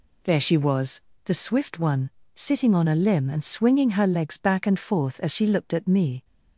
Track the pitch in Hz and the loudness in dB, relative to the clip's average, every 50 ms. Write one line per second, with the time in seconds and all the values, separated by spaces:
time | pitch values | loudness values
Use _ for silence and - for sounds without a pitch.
0 | _ _ _ _ _ - 170 147 - - 170 151 139 147 135 135 135 131 - - | _ _ _ _ _ 0 0 0 2 2 2 2 2 0 0 0 -2 -4 -6 -8
1 | _ - - _ _ - 180 - - - 220 269 285 - - 170 165 156 143 135 | _ -20 -20 _ _ -4 -2 -2 -2 0 -2 -2 -2 -4 -6 -4 -2 0 0 0
2 | 131 139 _ - - - _ - - - 285 - - 233 202 170 165 156 156 160 | -4 -6 _ -18 -20 -16 _ -6 -2 -2 0 2 2 2 2 2 2 2 2 2
3 | 180 220 202 151 131 135 147 156 - - - - 220 240 262 285 277 247 190 202 | 2 2 2 0 0 -2 -4 -4 -4 -4 -2 0 2 2 4 4 2 2 2 2
4 | 208 190 180 170 160 151 - - - 196 190 190 - 208 196 - - - 214 170 | 0 2 0 0 -2 -4 -8 -2 0 0 0 0 0 0 0 0 0 -2 -2 0
5 | 139 135 - - - 156 - - 220 208 208 185 - _ 165 165 - 185 185 196 | 0 -2 -4 -4 -4 -4 -2 0 0 0 0 -2 -2 _ -4 -4 0 0 2 2
6 | 175 139 123 131 _ _ _ _ _ _ _ | 2 0 -4 -8 _ _ _ _ _ _ _